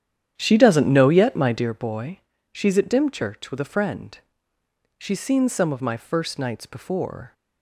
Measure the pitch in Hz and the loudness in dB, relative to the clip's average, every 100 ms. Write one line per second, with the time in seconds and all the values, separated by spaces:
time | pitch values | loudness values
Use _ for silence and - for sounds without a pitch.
0 | _ _ _ _ - 214 240 151 127 139 | _ _ _ _ 2 6 6 6 4 6
1 | 135 175 233 - 131 113 120 113 117 107 | 6 6 2 0 -2 -2 -4 -4 -8 -8
2 | 127 190 _ _ _ - 208 190 190 247 | -10 -14 _ _ _ -4 0 0 0 0
3 | 294 - 110 107 - 131 139 202 202 123 | 0 -4 -8 -8 -12 -10 -6 -4 -4 -6
4 | 104 - _ _ _ _ _ _ _ _ | -14 -20 _ _ _ _ _ _ _ _
5 | - 190 - 269 254 - 165 131 123 113 | -8 -8 -2 0 0 0 -2 -2 -4 -6
6 | - 165 160 - 127 110 - - - 185 | -4 -4 -4 -6 -6 -6 -12 -18 -8 -6
7 | 139 - 123 _ _ _ | -6 -10 -16 _ _ _